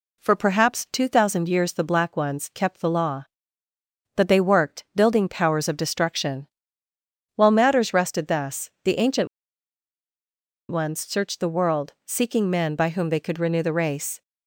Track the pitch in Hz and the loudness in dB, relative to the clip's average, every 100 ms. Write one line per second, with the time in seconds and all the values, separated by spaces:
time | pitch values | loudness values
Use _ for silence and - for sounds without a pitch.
0 | _ _ - 202 208 190 233 - - - | _ _ -2 0 2 2 0 0 -8 -4
1 | 262 240 208 180 170 180 175 - 165 170 | 2 2 2 0 0 0 0 -4 -2 0
2 | 170 - 147 143 - - 185 _ 170 170 | 0 -2 -4 -4 -10 -4 -4 _ -2 0
3 | 165 135 143 _ _ _ _ _ _ _ | -2 -6 -12 _ _ _ _ _ _ _
4 | _ - 185 190 185 196 151 - _ 202 | _ -2 4 4 6 4 2 -6 _ 2
5 | 220 226 190 - 165 156 151 151 160 - | 2 2 0 0 0 0 -2 -4 -6 -2
6 | 165 - 151 135 143 _ _ _ _ _ | -2 -2 -6 -6 -12 _ _ _ _ _
7 | _ _ _ - 214 214 247 269 220 180 | _ _ _ 4 4 6 4 4 2 0
8 | 180 - 151 156 139 - - _ - 180 | 0 -4 -2 -4 -4 -10 -14 _ -2 0
9 | 240 262 180 _ _ _ _ _ _ _ | 0 0 -4 _ _ _ _ _ _ _
10 | _ _ _ _ _ _ - 170 156 156 | _ _ _ _ _ _ -8 -4 -4 -6
11 | - 202 196 - 175 165 180 151 143 _ | -4 -4 -4 -4 -4 0 0 0 -4 _
12 | - - 240 226 196 175 160 151 165 175 | -10 -4 -2 0 0 0 -2 -2 -2 -2
13 | 165 156 - 165 165 165 165 160 165 143 | -2 -2 -4 -4 -2 0 -2 -2 -2 -4
14 | - - _ _ | -8 -12 _ _